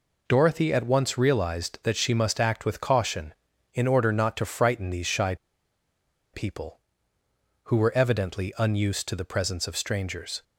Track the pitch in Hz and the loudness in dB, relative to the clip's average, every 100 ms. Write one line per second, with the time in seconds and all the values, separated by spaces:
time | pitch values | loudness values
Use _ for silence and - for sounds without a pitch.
0 | _ _ _ 127 160 - 160 127 117 135 | _ _ _ 4 4 2 0 2 2 2
1 | 131 - 131 127 85 85 85 - 113 110 | 2 2 4 4 0 -2 -6 -4 -2 0
2 | - 117 110 - 113 110 107 - - 131 | 0 2 0 0 0 0 -4 -6 2 2
3 | 104 95 78 _ _ _ _ - 127 131 | 2 -6 -8 _ _ _ _ -2 2 4
4 | 113 107 110 - 107 - 120 123 92 90 | 4 2 0 -2 -6 2 2 2 -4 -4
5 | 87 - 95 92 _ _ _ _ _ _ | -4 0 0 -2 _ _ _ _ _ _
6 | _ _ _ - 98 - 78 - _ _ | _ _ _ -8 -8 -8 -12 -14 _ _
7 | _ _ _ _ _ _ - 120 110 127 | _ _ _ _ _ _ -2 2 2 2
8 | 123 107 95 - 95 - 110 104 101 95 | 2 0 -2 -4 -6 -2 0 0 -2 -2
9 | - 90 92 101 92 90 - - - 104 | -6 -8 -4 -4 -4 -4 -6 -8 -4 -4
10 | 92 85 - - _ | -4 -8 -10 -14 _